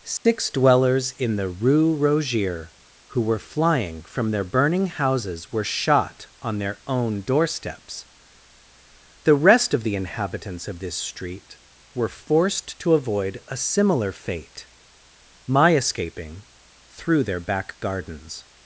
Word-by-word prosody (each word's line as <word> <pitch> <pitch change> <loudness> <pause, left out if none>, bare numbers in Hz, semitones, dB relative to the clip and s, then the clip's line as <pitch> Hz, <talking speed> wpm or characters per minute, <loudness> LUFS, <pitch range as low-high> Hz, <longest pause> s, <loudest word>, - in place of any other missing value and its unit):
Six 230 0 0
dwellers 130 0 +4
in 120 -5 -1
the 100 -2 -2
Rue 135 - +3
Rogier, 120 - 0 0.4
who 120 - -1
were 110 0 0
flying 130 - -1
from 110 - -4
their 105 -2 -1
burning 145 - +2
houses, 130 - -3
were 110 -1 -2
shot 105 - +1 0.2
on 110 -2 -4
their 100 0 -5
own 120 -6 -2
doorsteps. 150 +10 -3 1.2
The 150 - +8
rest 215 - +6
of 115 - -3
the 110 -2 -2
inhabitants 95 -1 -6
of 100 -4 -8
this 90 -2 -7
street 90 +2 -8 0.4
were - - -2
forced 170 +6 0
to 165 -2 +4
avoid 100 -9 -2
a 135 - -7
similar 180 - +2
fate 85 -4 -10 0.8
my 140 +6 +6
escaping 85 - -3 0.4
through 160 -4 0
their 95 -6 -4
back 95 +2 -5
gardens. 80 -6 -8
115 Hz, 130 wpm, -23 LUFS, 95-145 Hz, 1.2 s, The